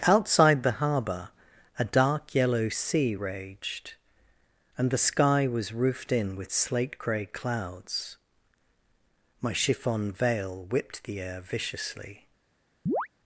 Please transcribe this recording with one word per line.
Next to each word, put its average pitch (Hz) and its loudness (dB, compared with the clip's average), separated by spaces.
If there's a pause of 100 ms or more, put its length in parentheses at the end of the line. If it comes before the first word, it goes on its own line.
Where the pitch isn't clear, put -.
Outside 156 6
the 127 2
harbour 107 -2 (480)
a 120 0
dark 135 2
yellow 123 2
sea 127 0
raged, 95 -8 (800)
and 127 0
the 127 0
sky 143 2
was 113 -4
roofed 123 0
in 101 0
with 95 -8
slate 127 -2
grey 107 -4
clouds; - -6 (1200)
my 117 -2
chiffon 107 0
veil 95 -2
whipped - -4
the 101 -8
air 92 -8
viciously. - -8 (1000)